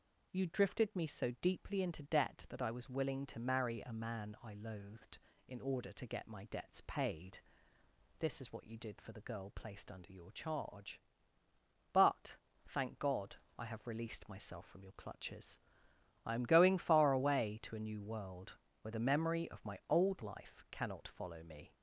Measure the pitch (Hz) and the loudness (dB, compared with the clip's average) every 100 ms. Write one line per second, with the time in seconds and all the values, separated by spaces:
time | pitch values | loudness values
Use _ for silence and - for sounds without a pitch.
0 | _ _ _ 180 180 - 196 - 214 185 | _ _ _ -2 0 4 2 4 2 2
1 | 160 - 123 123 185 185 - 196 185 160 | -2 0 0 2 0 0 -2 -2 0 -4
2 | 143 - 127 - - 123 120 120 120 131 | 2 4 4 -2 -10 -2 -2 -2 -4 0
3 | 135 135 139 - 120 131 123 117 - 113 | 0 0 -4 -4 0 2 2 -2 -4 -4
4 | 113 113 104 104 113 104 110 107 101 110 | -2 -4 -6 -8 -12 -8 -6 -6 -10 -14
5 | - - - _ - 123 127 131 95 - | -16 -18 -20 _ -12 -6 -2 -2 -4 -8
6 | 123 107 - 107 98 90 - - - - | -6 -6 -6 -10 -6 -6 -6 -8 -4 0
7 | 131 80 92 - _ - _ _ _ _ | 0 -2 -10 -14 _ -20 _ _ _ _
8 | _ - 156 - 123 110 - 113 110 101 | _ -4 -2 -2 -6 -10 -10 -8 -8 -8
9 | - 107 - 107 98 - 110 101 - 95 | -12 -10 -6 -6 -6 -8 -8 -8 -8 -8
10 | 90 95 87 - 160 151 - 101 101 - | -12 -14 -12 -8 -4 -4 -4 -8 -12 -14
11 | _ _ _ _ _ _ _ _ _ 185 | _ _ _ _ _ _ _ _ _ 6
12 | 185 - - - _ _ - 147 127 127 | 6 6 -12 -14 _ _ -6 -2 -2 0
13 | 143 120 98 - _ - 113 110 - 113 | 2 2 -2 -12 _ -10 -6 -6 -4 -4
14 | 117 - - 95 - 87 - 95 95 - | -2 -4 -6 -2 -2 -2 -12 -14 -14 -10
15 | - - - 101 - - _ - - _ | -10 -6 -8 -2 -2 -4 _ -20 -20 _
16 | _ _ - 120 120 165 185 185 - 156 | _ _ -4 -2 8 10 10 6 6 8
17 | 147 131 139 139 107 107 - 107 107 107 | 8 6 4 4 2 -2 -6 -4 -4 -4
18 | 101 110 98 90 95 - _ _ 110 110 | -4 -6 -6 -8 -12 -16 _ _ -6 0
19 | 120 147 165 165 165 - 208 196 - 165 | 2 4 2 0 -2 -6 -8 -8 2 4
20 | 196 196 104 - - - - - 117 90 | 4 0 -6 -8 -14 -20 -18 -4 -2 -2
21 | - - 92 82 82 76 - _ | -10 -8 -8 -8 -10 -12 -14 _